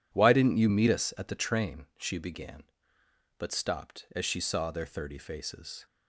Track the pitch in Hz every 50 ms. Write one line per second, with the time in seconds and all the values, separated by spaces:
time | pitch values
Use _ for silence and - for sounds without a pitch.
0 | _ _ _ 92 104 120 123 135 131 127 80 110 113 110 101 104 110 117 107 -
1 | - - - - 95 - 101 - - - 113 113 110 85 73 76 73 _ _ _
2 | - - 98 87 76 90 80 80 76 76 73 76 - _ _ _ _ _ _ _
3 | _ _ _ _ _ _ _ _ - - - - - - 87 73 - - _ -
4 | - _ - 90 92 - - 90 - - - 87 80 82 78 82 80 - - -
5 | 76 71 71 69 - - 80 73 - - - - - - - - - _ _ _
6 | _